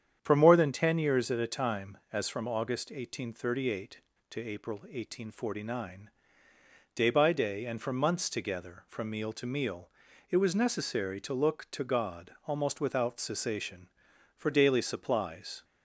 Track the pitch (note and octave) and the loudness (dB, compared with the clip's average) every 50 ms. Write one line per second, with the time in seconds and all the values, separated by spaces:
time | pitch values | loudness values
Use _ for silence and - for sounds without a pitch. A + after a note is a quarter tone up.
0 | _ _ _ _ _ - D3 C#3+ D3+ E3 F3 E3+ D#3+ C#3+ B2+ - - D#3+ E3 E3 | _ _ _ _ _ 4 6 10 12 10 10 10 6 2 0 0 0 2 2 2
1 | D#3 D3 C3+ B2+ A#2 - B2+ A#2 A#2 A2+ - - C3 A#2+ A2 G2 G2 G2 F#2+ - | 2 2 2 2 2 0 -2 -2 -2 -4 -2 -2 -2 -2 -2 -4 -6 -12 -16 -20
2 | _ _ - G#2 G2+ - - B2 A2+ A#2+ A#2 A2 A2+ A2 B2 A2+ - - G#3+ C#3+ | _ _ -4 -4 -4 -2 -4 -6 -4 -2 -2 -2 -2 -2 -4 -6 -6 -10 -10 -10
3 | A#2+ - - - B2+ A#2 A2+ - - A#2+ A#2+ C3+ C3 B2+ G#2 F#2 G2+ - - - | -10 -10 -8 -8 -8 -8 -8 -4 -4 -2 -2 0 0 -2 -2 -2 -6 -12 -18 -20
4 | _ _ _ _ _ _ - A#2 A#2 A#2 G#2 G2+ - A#2+ G#2+ G2+ E3 A3+ F#3 B2+ | _ _ _ _ _ _ -10 -10 -8 -8 -8 -8 -8 -8 -8 -8 -10 -10 -8 -8
5 | G#2+ _ - - A#2 A2 - - - A2 G2 G#2 G#2 A2+ A#2+ B2 A2 F2+ F2+ G2 | -8 _ -10 -12 -12 -12 -10 -6 -6 -6 -4 -6 -6 -6 -6 -6 -6 -8 -12 -16
6 | G#2 - _ _ _ _ _ _ _ _ _ _ _ _ - - _ _ _ - | -20 -20 _ _ _ _ _ _ _ _ _ _ _ _ -20 -20 _ _ _ 2
7 | A2+ A#2+ A#2+ D3 D3 E3 E3+ C#3 A#2 G#2 G2 G2+ A#2 A#2+ A#2 A2+ - C#3 B2+ B2+ | 2 4 6 6 4 4 4 2 0 -2 -2 -6 -6 -6 -8 -6 -4 -4 -2 0
8 | C#3 E3 F3 F3 - - - B2 F#2+ G#2 F#2 F2+ F2 F2+ F2+ - - _ - - | 2 0 0 0 -4 -4 -4 -4 -4 -4 -4 -4 -6 -12 -18 -20 -20 _ -8 -8
9 | A2+ A2 A2 G#2+ G#2+ G#2+ A2 - - B2 C3 D3 C#3 A2 F2+ F2 - _ _ _ | -6 -4 -4 -4 -4 -4 -6 -6 -8 -6 -4 -2 -2 -4 -4 -6 -12 _ _ _
10 | _ _ - - _ _ - F#3 G3 F#3 D#3+ G3+ A#3+ B3 - - C3+ - - A#2 | _ _ -20 -20 _ _ 0 2 2 2 2 2 0 0 0 -2 -6 -2 -2 -2
11 | G2 F#2+ F#2+ G2 - - C3+ B2+ C#3+ D#3 D3+ - - _ - - C3+ B2+ C3 A#2+ | -2 -2 -6 -8 -6 -6 -2 2 2 0 0 -2 -14 _ -8 -8 -4 0 0 0
12 | A2+ F#2+ E2+ F2 F2 - - _ _ - D3 D3 C#3+ C#3 - - D3+ C3 - C3 | 0 -2 -6 -10 -16 -20 -20 _ _ -6 -4 -2 -2 -4 -2 -2 -4 -2 0 0
13 | A#2+ B2 - - - - A2 - - B2 G#2+ G2+ - - F#2 F2+ F#2 _ _ _ | -2 -2 -2 -6 -6 -6 -4 -4 -4 -4 -4 -4 -6 -8 -12 -14 -20 _ _ _
14 | _ _ _ _ _ _ _ _ - D3+ C3+ C#3+ C#3 C#3 C3 A#2+ - - - - | _ _ _ _ _ _ _ _ -6 2 6 6 6 8 6 4 0 0 -6 -6
15 | - - B2+ A2 G2 E2+ E2 F2 - - - - _ _ _ _ | -2 0 0 0 0 -4 -8 -12 -14 -14 -14 -16 _ _ _ _